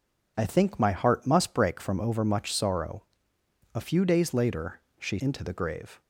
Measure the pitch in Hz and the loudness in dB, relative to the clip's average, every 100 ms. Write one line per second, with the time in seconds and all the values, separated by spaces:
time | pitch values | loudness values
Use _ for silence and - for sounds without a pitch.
0 | _ _ _ - 113 175 190 - 107 98 | _ _ _ -4 0 2 2 2 0 4
1 | 123 117 127 165 - - 95 - - 95 | 2 2 4 2 2 2 0 0 -4 -2
2 | 110 113 110 101 - - 101 90 78 - | -2 0 0 0 -2 -2 -2 -2 -4 -10
3 | _ _ _ _ _ _ _ 113 - 151 | _ _ _ _ _ _ _ -10 -2 0
4 | 147 170 170 123 120 87 85 - _ _ | 2 2 2 0 0 -2 -8 -12 _ _
5 | - 98 139 139 82 92 85 80 - - | -6 -2 -2 -4 -8 -4 -4 -4 -12 -20